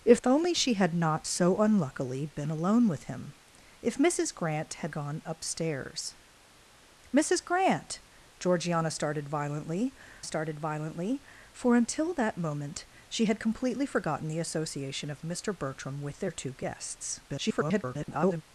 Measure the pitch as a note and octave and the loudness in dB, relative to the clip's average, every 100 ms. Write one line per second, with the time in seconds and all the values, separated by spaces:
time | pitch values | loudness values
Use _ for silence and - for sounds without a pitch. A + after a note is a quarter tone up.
0 | - A#3 B3 C#4 F4 E4+ - G3 F3+ E3+ | 8 8 8 4 4 2 2 4 4 4
1 | D#3+ D#3 - - F3 F#3+ G#3+ G#3 C3+ - | 2 0 -2 2 4 6 6 6 2 -2
2 | B2+ C3 D3+ - D3 D#3+ F3 A3+ A#3 C#3+ | -4 -4 -6 -4 -4 0 4 4 4 2
3 | - B2 C3+ - - - - - - - | -6 -10 -12 -16 -20 -20 -20 -6 -4 2
4 | E4 - E4 - E3 D3+ D3+ - E3 D3+ | 2 2 -4 -2 -2 -2 -4 -6 -6 -6
5 | C#3+ D#3 F3 D#3+ - - E3 C#3 - - | -6 -6 -8 -8 -8 -4 -4 -4 -8 -10
6 | - - - - - - - - - - | -12 -14 -20 -20 -20 -20 -20 -20 -20 -20
7 | - C4+ D#4 F4+ - F4+ F#4+ A3+ - - | 0 0 2 -2 0 2 4 2 -2 -14
8 | - - - - F3+ F3 E3+ E3+ D#3+ - | -14 -20 -20 -4 2 2 2 0 0 -2
9 | D3+ D3+ C#3+ D3+ C#3+ D3 D3+ E3+ C4 - | -2 -2 -4 -4 -2 -4 -4 -2 -4 -6
10 | - - - D#3+ D#3+ D3+ D#3 D3+ D#3 D#3+ | -20 -16 -6 -4 -4 -4 -4 -4 -4 -4
11 | F#3 C#4 - - - - B3 A#3+ A#3 - | -4 -4 -6 -20 -20 -2 4 6 4 0
12 | D#4+ F4 G3+ - E3 D3 C#3+ - - - | -2 0 -2 -2 -4 -4 -8 -10 -16 -20
13 | - - A3 G#3 A3+ A3 B3+ A3+ C#4 B3 | -10 0 2 2 0 0 -2 0 0 0
14 | E3+ C#3+ D#3 D#3+ D#3+ D#3+ D#3 C#3+ C#3 - | 0 -2 -4 -4 -2 -4 -4 -6 -6 -6
15 | D3+ C#3+ D#3+ F3 - F3+ C#3 C3+ C#3 C#3 | -8 -8 -8 -6 -6 -4 -6 -6 -8 -8
16 | C#3+ - F#3+ - C3 B2+ E3+ - - - | -8 -6 -6 -4 -10 -6 -8 -8 -12 -10
17 | - - - C#3 - - D3 G#3 B2+ C#3 | -10 -10 -8 -4 -2 0 0 0 -2 -6
18 | D3+ C3 F3+ E3 - | -4 2 2 0 -6